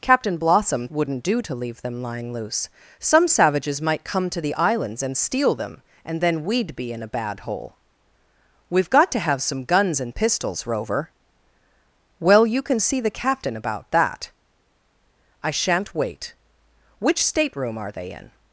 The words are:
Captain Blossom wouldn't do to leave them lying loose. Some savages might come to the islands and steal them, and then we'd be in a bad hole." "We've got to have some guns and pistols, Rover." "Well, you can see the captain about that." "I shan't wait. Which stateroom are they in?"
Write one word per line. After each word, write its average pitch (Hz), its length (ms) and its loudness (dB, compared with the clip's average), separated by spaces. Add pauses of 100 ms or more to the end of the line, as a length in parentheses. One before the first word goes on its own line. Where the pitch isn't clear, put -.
Captain 220 360 2
Blossom 160 540 2
wouldn't 139 320 -2
do 226 180 0
to 156 140 -6
leave 120 240 -6
them 123 220 -6
lying 120 320 -6
loose. 113 340 -6 (320)
Some 330 280 4
savages 147 520 2
might 156 240 -2
come 185 260 -2
to 175 120 -6
the 147 140 -2
islands 160 460 0
and 135 140 -4
steal 254 400 0
them, 107 260 -8 (220)
and 160 180 -4
then 165 220 0
we'd 202 320 -2
be 120 160 -6
in 113 100 -8
a 110 120 -8
bad 107 260 -4
hole." 82 380 -8 (880)
"We've 180 220 2
got 277 220 6
to 220 80 -2
have 147 220 0
some 135 220 -4
guns 175 380 2
and 120 120 -6
pistols, 123 520 -2
Rover." 113 460 -2 (1080)
"Well, 208 260 8
you 240 160 0
can 262 160 0
see 254 220 0
the 220 180 -4
captain 247 380 -2
about 107 360 -6
that." - 400 0 (1080)
"I 151 80 -2
shan't 180 440 0
wait. 117 420 -4 (640)
Which 285 260 2
stateroom 135 540 -2
are 104 140 -8
they 90 200 -8
in?" - 200 -16 (220)